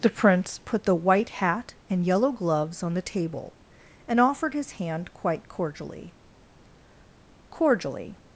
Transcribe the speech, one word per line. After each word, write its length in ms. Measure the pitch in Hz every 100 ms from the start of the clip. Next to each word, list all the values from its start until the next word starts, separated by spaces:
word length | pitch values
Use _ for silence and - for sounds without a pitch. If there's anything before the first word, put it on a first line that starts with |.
The 80 | 226
prince 500 | - 214 180 147 -
put 260 | - 220
the 100 | -
white 340 | 175 175 190 226
hat 460 | - 180 190 - - _
and 160 | 185
yellow 280 | 175 185 262
gloves 500 | 240 170 156 160 170
on 140 | 175
the 80 | 170
table 500 | - 196 165 139 - - - - - - -
and 120 | 240
offered 360 | 254 285 311
his 160 | 285 277
hand 400 | - 170 160 175
quite 340 | - 185 160 -
cordially 680 | - 165 147 - - 175 - - - - - - - - - - - - - -
cordially. 720 | - 311 220 139 127 87 - -